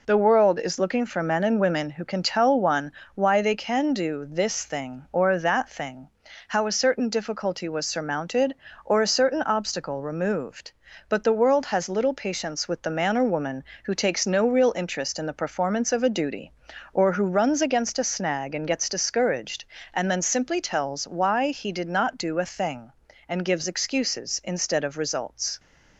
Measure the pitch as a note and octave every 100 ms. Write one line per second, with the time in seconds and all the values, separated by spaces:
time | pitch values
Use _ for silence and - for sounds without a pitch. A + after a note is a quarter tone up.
0 | - G#3 G#3 A3+ G#3 F3+ F#3 - F#3+ B3
1 | A#3+ F3+ E3 D#3+ G3+ A3 F#3+ D#3+ D3+ D3
2 | F3 F#3+ - A3 A#3+ C4+ F3+ C#3+ D3 -
3 | - - G3 G3+ G#3+ G#3+ - B3 D4 A#3+
4 | E3 D3 C#3+ D#3 G#3 - - C#3+ C3 B2+
5 | C3+ F3 F#3 F#3 E3 G3 - - C#3 B2+
6 | C3 _ - - - G#3+ G#3+ G#3 C4 B3+
7 | A#3+ A3 G#3+ G#3 G3 F#3 E3+ D#3 D3+ E3+
8 | D3+ D3 E3+ A#3+ C4+ C4+ - - - G#3+
9 | G#3+ - C4 D4+ - G#3+ G#3+ F#3 - C#3
10 | D3 D#3+ F#3 F#3+ B2 - - _ - -
11 | _ G#3+ A3+ A3 B3 C#4 C4+ F#3+ F3 G3
12 | B3+ C#4 G3 F3+ E3 D3+ - E3+ D#3+ D#3+
13 | F3+ A3+ B3+ E3 C#3 C3 - - - F#3+
14 | G3 F3 G3 F#3+ A#3 B3+ B3+ - F3 -
15 | C3+ - D#3 - D#3 - F#3 G#3+ A#3 A#3+
16 | B3+ G3+ C#3+ G#2+ - _ - - - -
17 | F#3+ F3+ G3 F#3+ A#3+ D4+ D#4 B3 A#3 -
18 | A#3+ - F3 C#3 C3+ D3 D#3 E3 - F#3+
19 | - A#3 B3 C3 A2 - - - - -
20 | F#3+ F#3 - B3 B3+ F4 - E3 C#3 C#3+
21 | - E3+ F#3+ A3+ C#4 - G#3 F3 E3+ F#3
22 | B3 - E3 D#3+ F3+ - F3+ B2+ A2+ _
23 | _ - - F3+ F3+ F3 E3+ F3+ - C4+
24 | A#3+ - A#2 - - F3+ - D#3 C#3+ D3+
25 | D3+ C#3 A2+ - - - _ _ _